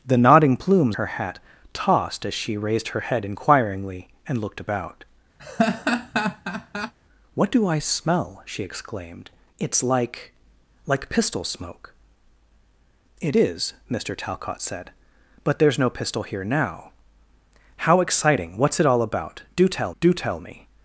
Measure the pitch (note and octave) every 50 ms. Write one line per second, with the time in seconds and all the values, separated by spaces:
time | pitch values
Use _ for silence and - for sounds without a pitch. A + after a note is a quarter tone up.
0 | _ B2+ B2+ A#2+ A#2+ B2 C#3+ D#3+ D#3 C3+ B2+ - - F#3 G3 F#3 D3 A#2 G2+ -
1 | G#2+ F#2+ - - G#2+ F#2 - - _ - - _ _ - _ - - G#3 F3+ B2
2 | F2 - - - - G#2 - - - - G#2+ G#2 G#2+ G#2+ A2+ A2+ - - - A2+
3 | - - C3+ A#2 G2+ G2 G2+ - - - D3 C3+ A#2 G#2 G2 F#2+ G2 G2 F#2 F#2
4 | - _ _ _ _ - C#3+ A#2 G#2 G2 - - F#2 - G#2 G2 E2+ - - _
5 | - _ _ _ _ _ _ _ - - - - A3 A3+ - - - - A#3+ A#3
6 | - - - G#3+ G#3+ G#3 - - _ F#3+ F3+ - - _ - G#3 G#3 - _ _
7 | _ _ _ _ _ _ _ B2 F3 G3+ - B3 G#3+ F#3 D#3+ D3+ - - - -
8 | - D#3 F3 E3+ G#2+ E2+ F#2+ - - - - - G2+ F2+ - - - - A#2 G2
9 | F2 E2+ F2 G2 G2+ - _ _ _ _ _ _ F3+ - - - C3 B2 C3 B2+
10 | A#2+ A#2+ - - - - _ _ _ _ _ _ _ _ _ _ _ - C#3 C3+
11 | - - - A3+ A3 - - F#2+ E2 - - - F2+ F2 - - - - _ _
12 | _ _ _ _ _ _ _ _ _ _ _ _ _ _ _ _ _ _ _ _
13 | _ _ _ - - D#3 C3 A3+ F#3+ G2+ E2+ D#2+ - - - _ _ - B2 G#2
14 | - - G2 - - G#2 F#2 - - - - - - - G2+ F2+ F2+ - _ _
15 | _ _ _ _ _ _ _ _ _ D#3 C#3+ - D#3 D3 A#2+ - C3 A#2+ - -
16 | A#2+ - - A#2 G2+ - A2+ G2 F#2+ G#2 C3 D#3 C3+ F#2+ D#2+ - - - _ _
17 | _ _ _ _ _ _ _ _ _ _ _ _ _ _ _ - - - E3+ F#3
18 | F3+ - - - - D3+ D3 G#2+ E2+ E2 F2+ G#2 C3+ D3 - - E3 C#3 B2 A#2+
19 | A#2 G#2+ - F#2+ D#2+ - - - - _ _ - F#3 F#3 - - A#2 F#2 E2+ _
20 | - F3 F3+ - - A#2+ F#2 D#2+ F2 F#2 - - - _ _ _